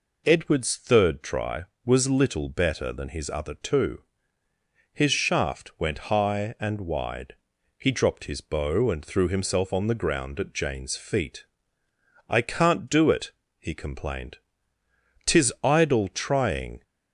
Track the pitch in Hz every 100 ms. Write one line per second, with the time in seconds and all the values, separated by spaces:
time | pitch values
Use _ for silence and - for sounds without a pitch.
0 | _ _ - 165 - 143 120 - - 117
1 | 90 71 - 65 60 62 85 _ 120 127
2 | 127 135 135 80 71 67 87 71 64 58
3 | 69 82 71 73 - 73 - 143 90 -
4 | _ _ _ _ _ _ _ _ _ -
5 | 147 - - 170 82 - - _ 80 73
6 | - 107 101 104 107 - 107 107 87 76
7 | 60 62 64 - _ _ _ _ 135 123
8 | 101 - - 71 _ 76 73 87 123 80
9 | - 98 90 95 92 92 95 95 104 117
10 | 82 69 67 71 92 - 78 67 65 -
11 | - 110 71 - - _ _ _ _ _
12 | _ _ _ 110 - - 170 160 117 147
13 | 151 73 - _ _ _ - 78 76 67
14 | 73 67 65 - _ _ _ _ _ _
15 | _ _ - 175 117 - 127 151 135 120
16 | 98 - - 139 120 71 62 58 _ _
17 | _